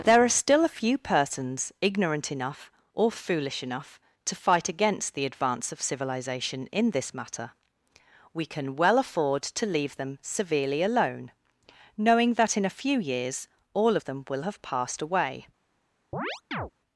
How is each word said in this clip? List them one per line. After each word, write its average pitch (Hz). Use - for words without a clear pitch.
There 233
are 240
still 294
a -
few 240
persons 139
ignorant 185
enough 135
or 220
foolish 143
enough 127
to -
fight 180
against 190
the 139
advance 127
of -
civilization 131
in 220
this 135
matter; 117
we 160
can 135
well 180
afford 147
to -
leave 151
them 139
severely 147
alone, 143
knowing 233
that 226
in 202
a -
few 277
years 131
all 214
of 160
them 135
will 135
have 196
passed -
away. 156